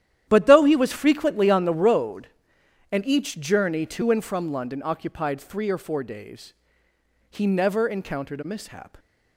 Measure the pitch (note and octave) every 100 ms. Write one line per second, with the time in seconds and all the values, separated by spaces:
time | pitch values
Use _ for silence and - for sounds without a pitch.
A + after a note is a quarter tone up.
0 | _ _ _ G#3+ G#3+ D4 D4 D4+ B3+ -
1 | D4 - D#4 G#3 G3 F#3+ F3 D#3+ G#3 F#3+
2 | A2+ F#2+ - _ _ _ _ _ _ G3
3 | G3+ C#4 - D#3+ C#3+ G3+ F#3+ D#3+ D#3 -
4 | A#3 A3 - F#3 E3 C#3 B2 C3+ D3+ D#3+
5 | D#3+ - D3+ C#3 - G3 G#3+ F3+ - D3+
6 | A#2+ G#2 G#2+ - - _ _ _ _ _
7 | _ _ _ - G3+ F#3+ G3 G#3 A3+ G3
8 | - C#3+ C#3 C#3+ D3+ G#3+ - G2+ - -
9 | _ _ _